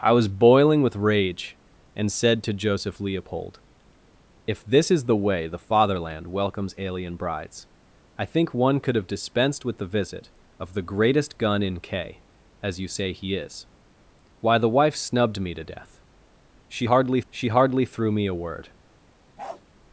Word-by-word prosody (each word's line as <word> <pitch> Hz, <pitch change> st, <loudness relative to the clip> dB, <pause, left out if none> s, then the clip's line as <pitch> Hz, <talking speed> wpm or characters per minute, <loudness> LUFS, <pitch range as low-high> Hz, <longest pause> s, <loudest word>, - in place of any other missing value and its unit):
I -, -, +6 dB
was 120 Hz, -2 st, +5 dB
boiling 130 Hz, +10 st, +7 dB
with 120 Hz, -5 st, +1 dB
rage, 100 Hz, -3 st, 0 dB, 0.4 s
and 105 Hz, 0 st, -2 dB
said 115 Hz, +1 st, +3 dB
to 110 Hz, -, -3 dB
Joseph 100 Hz, -1 st, -3 dB
Leopold:" 95 Hz, -3 st, -7 dB, 0.9 s
If -, -, -5 dB
this 140 Hz, +9 st, +4 dB
is 170 Hz, -9 st, +3 dB
the 115 Hz, -2 st, +3 dB
way 100 Hz, -5 st, 0 dB
the 85 Hz, +2 st, -9 dB
Fatherland 90 Hz, -7 st, 0 dB
welcomes 100 Hz, +1 st, -4 dB
alien 90 Hz, -2 st, -7 dB
brides, -, -, -8 dB, 0.5 s
I -, -, -3 dB
think 165 Hz, 0 st, 0 dB
one 130 Hz, +3 st, +2 dB
could 130 Hz, -2 st, -2 dB
have 110 Hz, -4 st, 0 dB
dispensed 125 Hz, +8 st, -1 dB
with 120 Hz, -3 st, -5 dB
the 100 Hz, -1 st, -9 dB
visit 100 Hz, -4 st, -5 dB, 0.3 s
of 90 Hz, 0 st, -11 dB
the 100 Hz, -, -3 dB
greatest 115 Hz, -, +1 dB
gun 105 Hz, -3 st, +1 dB
in 95 Hz, -3 st, -3 dB
K, -, -, -8 dB, 0.4 s
as 95 Hz, -3 st, -5 dB
you 95 Hz, -, -6 dB
say 95 Hz, +1 st, -4 dB
he 95 Hz, +2 st, -5 dB
is. -, -, -10 dB, 0.7 s
Why, 115 Hz, 0 st, +4 dB
the 115 Hz, 0 st, +2 dB
wife 145 Hz, +2 st, +5 dB
snubbed 120 Hz, -6 st, 0 dB
me 90 Hz, -3 st, -5 dB
to 80 Hz, -1 st, -11 dB
death! -, -, -18 dB, 0.7 s
She 120 Hz, -, -4 dB
hardly 125 Hz, +1 st, +3 dB
she 125 Hz, -, -4 dB
hardly 130 Hz, +2 st, +4 dB
threw 110 Hz, -2 st, -3 dB
me 105 Hz, -1 st, 0 dB
a 95 Hz, -, -4 dB
word. 85 Hz, -1 st, -9 dB
105 Hz, 165 wpm, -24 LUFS, 95-125 Hz, 0.9 s, boiling